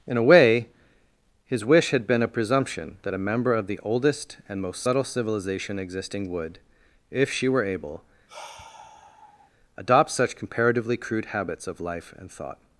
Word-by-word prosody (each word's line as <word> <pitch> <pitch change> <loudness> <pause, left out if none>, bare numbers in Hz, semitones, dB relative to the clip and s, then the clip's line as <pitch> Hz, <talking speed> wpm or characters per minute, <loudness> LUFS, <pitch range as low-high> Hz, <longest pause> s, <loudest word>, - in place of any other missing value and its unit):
In 125 - -3
a 115 - +2
way 115 -6 +8 0.8
his 120 -5 -4
wish 160 +5 +6
had 130 -7 0
been 120 -2 +3
a - - +1
presumption 125 +3 -2
that - - -5
a 95 - -5
member 115 +6 0
of 110 -4 -2
the 100 -2 -6
oldest 145 +7 -1
and 100 -1 -8
most 90 -1 -7
subtle 130 +1 +1
civilization 105 -6 -4
existing 95 +1 -8
would, 85 -2 -8 0.5
if 135 +2 +1
she 130 - 0
were 130 -3 +2
able, 95 -2 -7 1.7
adopt - - +4
such - - 0
comparatively 120 0 0
crude 110 -1 -5
habits - - -6
of - - -9
life 85 -1 -9
and - - -18
thought. - - -13
115 Hz, 160 wpm, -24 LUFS, 95-125 Hz, 1.7 s, way